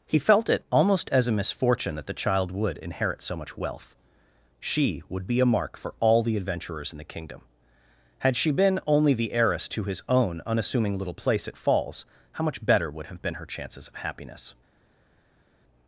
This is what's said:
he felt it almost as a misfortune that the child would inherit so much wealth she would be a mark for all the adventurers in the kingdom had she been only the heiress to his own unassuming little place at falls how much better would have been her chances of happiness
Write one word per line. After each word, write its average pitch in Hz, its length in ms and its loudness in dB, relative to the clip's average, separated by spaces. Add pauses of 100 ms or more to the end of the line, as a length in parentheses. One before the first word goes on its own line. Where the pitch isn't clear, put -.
he - 140 2
felt 220 300 6
it 214 220 2
almost 185 380 4
as 127 180 4
a 113 100 2
misfortune 120 580 0
that 78 120 -8
the 98 60 -6
child 95 380 0
would 95 280 -2
inherit 87 420 -4
so - 140 -4
much 78 220 -10
wealth - 380 -6 (640)
she 92 500 0
would 92 160 -4
be 120 140 0
a 127 60 4
mark 110 320 2
for - 220 -8
all 113 240 4
the 110 140 0
adventurers 87 540 -6
in 76 60 -12
the 76 60 -12
kingdom - 400 -12 (760)
had 131 180 2
she 160 140 2
been 190 340 2
only 151 280 4
the 113 200 -2
heiress 104 360 2
to 107 140 -4
his 95 240 -4
own 110 380 2
unassuming 113 520 0
little 87 180 -4
place - 320 0
at - 100 -10
falls - 480 0 (280)
how 156 100 -4
much 156 200 -4
better 95 280 2
would 76 160 -10
have 87 140 -14
been 82 140 -4
her 82 100 -10
chances 69 420 -8
of - 80 -16
happiness - 600 -10 (1300)